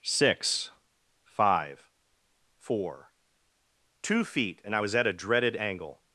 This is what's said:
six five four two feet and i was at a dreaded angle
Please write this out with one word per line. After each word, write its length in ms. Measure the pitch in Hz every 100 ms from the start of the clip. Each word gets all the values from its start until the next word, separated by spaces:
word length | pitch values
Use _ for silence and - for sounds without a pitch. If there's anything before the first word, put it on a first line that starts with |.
six 680 | - - 139 92 - - - _ _ _ _ _
five 680 | _ - 104 87 73 69 _ _ _ _ _ _ _ _
four 540 | - 113 90 69 - _ _ _ _ _ _ _ _ _
two 240 | - 220
feet 340 | 214 151 104 82
and 100 | 101
i 60 | 107
was 160 | 104
at 140 | 117 117
a 40 |
dreaded 440 | 87 95 120 120
angle 480 | 110 104 92 80 69 _